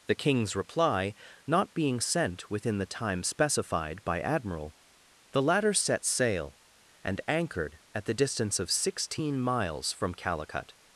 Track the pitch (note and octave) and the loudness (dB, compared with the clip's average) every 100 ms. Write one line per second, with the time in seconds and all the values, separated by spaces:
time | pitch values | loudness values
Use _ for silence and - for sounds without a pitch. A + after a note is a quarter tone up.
0 | - G#2+ D3+ C3 G#2 G2 F2+ D#3+ E3 G2+ | 0 2 4 4 2 -2 -2 2 4 4
1 | F#2+ - - - - E3+ - - D3 B2 | 0 -4 -20 -14 0 2 2 0 0 0
2 | - E3+ C3 F2+ - G#2 A#2+ G2+ F#2+ - | 0 0 0 -4 -6 -2 0 0 -2 -4
3 | A2 F#2 F2 - D3+ A#2+ - F2 D#2 E2+ | -2 -2 -2 0 2 2 0 -2 -2 -6
4 | - E2+ - D#3 G#2+ E2 D2+ - - - | -2 -2 0 -2 -2 -6 -6 -12 -20 -20
5 | - - - C3+ C#3 F#3+ G#3+ G3 - B2 | -20 -20 -2 0 2 2 2 2 2 0
6 | - - B2 F#2 C#2+ - - - - - | 0 2 2 2 -4 -10 -20 -20 -20 -8
7 | - F#2+ - D#3 E3+ F#2 D2 - - A2 | -4 -4 0 0 0 -4 -6 -8 -10 -6
8 | - G#2+ C3+ - G#2+ - F2+ - - - | -4 0 0 2 0 0 0 0 0 -2
9 | - - D3+ C3+ B2 B2 F#2 D2 - - | -6 -2 -2 0 0 0 0 -2 -4 -2
10 | F#2+ F2 F#2 E2 D2+ C2+ - - - | -4 -2 -2 -2 -2 -6 -8 -20 -20